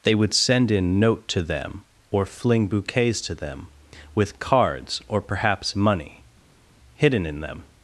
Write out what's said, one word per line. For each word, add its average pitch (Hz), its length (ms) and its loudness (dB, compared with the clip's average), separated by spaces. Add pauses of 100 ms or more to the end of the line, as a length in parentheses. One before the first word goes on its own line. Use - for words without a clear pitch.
They 110 120 4
would 104 180 2
send 123 380 2
in 92 280 2
note 113 300 2
to 95 140 -2
them, 78 400 -8 (260)
or 98 160 2
fling 113 420 0
bouquets 107 540 -2
to - 140 -8
them, 71 320 -10 (480)
with - 240 0
cards, 85 680 0
or 104 140 -2
perhaps 101 540 -4
money, 98 500 -2 (680)
hidden 127 320 2
in 76 160 -6
them. 76 240 -12 (180)